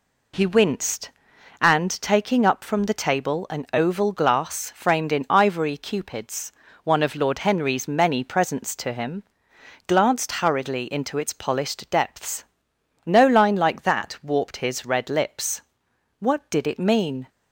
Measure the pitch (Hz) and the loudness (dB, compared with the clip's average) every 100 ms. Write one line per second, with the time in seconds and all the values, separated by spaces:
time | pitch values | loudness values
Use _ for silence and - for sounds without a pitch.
0 | _ _ _ - 196 208 196 123 - - | _ _ _ -2 2 4 2 0 -6 -8
1 | - _ _ _ - - 165 156 180 - | -12 _ _ _ -20 0 4 4 0 -4
2 | - 208 208 254 202 - - 208 202 - | 0 0 2 4 4 2 -2 -2 0 -2
3 | - 139 139 156 190 156 143 - 165 185 | 0 -2 -2 -4 -4 -8 -2 0 2 2
4 | 208 190 143 123 160 - - - 180 160 | -2 2 2 2 0 -10 -12 -2 0 0
5 | 156 147 135 190 208 165 151 143 - 202 | 0 -2 2 4 4 2 -4 -4 -6 -6
6 | - 117 107 - - _ _ - - 156 | -6 -12 -10 -12 -12 _ _ -10 0 2
7 | 151 151 139 135 202 190 139 131 - 147 | 2 0 -2 0 0 0 0 -4 -2 0
8 | 170 127 131 185 180 143 - - 127 120 | 2 0 -2 -2 0 -4 -8 -8 -8 -6
9 | 120 180 _ _ _ _ - - - 180 | -8 -10 _ _ _ _ -20 -18 0 4
10 | 220 254 - - 175 139 135 131 123 143 | 4 2 -4 -2 0 0 -2 -6 -4 -6
11 | 135 143 156 - - 131 139 - - 170 | -4 -4 -6 -6 -2 -2 -4 -10 -2 -2
12 | 127 - - - - _ _ _ _ _ | -2 -6 -12 -12 -14 _ _ _ _ _
13 | - 208 269 233 208 196 165 - 190 131 | 4 6 8 6 4 4 0 0 -2 -2
14 | - - 147 143 - - 127 127 120 127 | -4 -14 -2 -2 -2 -6 -6 -6 -4 -4
15 | 123 147 - - - - _ _ _ _ | 0 -2 -2 -6 -8 -8 _ _ _ _
16 | _ _ 220 294 _ 156 147 - 185 226 | _ _ -2 -2 _ -2 -2 -2 2 2
17 | 170 131 127 _ _ | 0 -6 -10 _ _